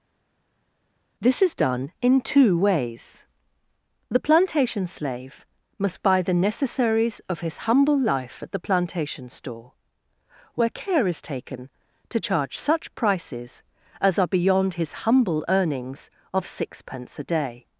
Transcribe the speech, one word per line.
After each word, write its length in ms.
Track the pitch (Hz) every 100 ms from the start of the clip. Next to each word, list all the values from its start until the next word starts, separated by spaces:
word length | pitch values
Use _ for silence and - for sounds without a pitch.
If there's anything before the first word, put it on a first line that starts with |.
| _ _ _ _ _ _ _ _ _ _ _ _
This 220 | 226 -
is 140 | 370 -
done 340 | 135 127 - _
in 200 | 247 262
two 360 | - 285 240 170
ways. 680 | 202 170 120 117 - - _ _ _ _ _ _ _ _ _
The 120 | 226
plantation 680 | - 320 370 311 254 208 175
slave 580 | - 147 123 131 - _ _ _ _
must 240 | 190 -
buy 220 | 196 185
the 180 | 185 175
necessaries 800 | 190 - 262 - 233 220 226 - -
of 120 | 175
his 260 | 170 - -
humble 320 | 262 277 285
life 420 | 247 135 127 -
at 120 | -
the 80 | 180
plantation 680 | - 185 180 180 151 - 123
store, 440 | - - 117 120 _ _ _ _ _ _ - _
where 160 | - 233
care 380 | - - 349 196
is 120 | 170
taken 500 | - 131 - 131 131 _ _ _ _
to 100 | 226
charge 400 | - 175 135 -
such 360 | - 320 - -
prices 680 | 220 185 - 120 120 - _ _ _ -
as 160 | 196 185
are 100 | 180
beyond 460 | 180 180 190 190
his 320 | 175 160 - 220
humble 380 | 262 202 156 -
earnings 600 | 190 175 135 127 139 - _ _
of 120 | 185 -
sixpence 720 | - - - - 131 123 -
a 60 |
day. 420 | 135 160 135 120 _